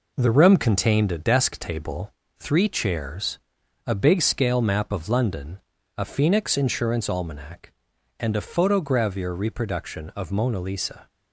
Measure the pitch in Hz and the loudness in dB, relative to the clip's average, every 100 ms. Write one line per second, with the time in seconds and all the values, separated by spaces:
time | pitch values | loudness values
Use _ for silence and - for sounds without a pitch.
0 | _ - 117 117 180 202 113 101 113 107 | _ -2 2 6 8 8 4 2 4 4
1 | 101 85 95 127 - - - 80 80 73 | 2 0 2 2 0 -6 -8 -6 -6 -6
2 | 101 _ _ _ - 151 208 - 98 82 | -8 _ _ _ -2 0 0 -2 -2 -2
3 | 69 82 113 - _ _ _ _ - 104 | -4 -6 -8 -10 _ _ _ _ -6 2
4 | 139 190 - - 123 123 110 101 104 90 | 4 4 0 0 0 2 2 0 0 -4
5 | 82 123 117 80 71 95 _ _ _ - | 0 0 0 -2 -8 -12 _ _ _ -8
6 | 98 - 151 208 214 - 135 - 117 117 | -6 0 2 2 0 -2 0 0 -2 -2
7 | 107 90 87 76 73 82 - _ _ _ | -2 -4 -4 -8 -12 -16 -18 _ _ _
8 | _ _ 113 104 - - 190 202 147 127 | _ _ -2 -2 -2 0 2 0 0 0
9 | 107 95 90 90 110 - 110 85 - - | 0 -2 -4 -2 -4 -4 -4 -4 -6 -10
10 | 82 - 82 98 123 117 95 98 - - | -10 -8 -4 -2 0 -2 -4 -6 -8 -12
11 | - _ _ | -20 _ _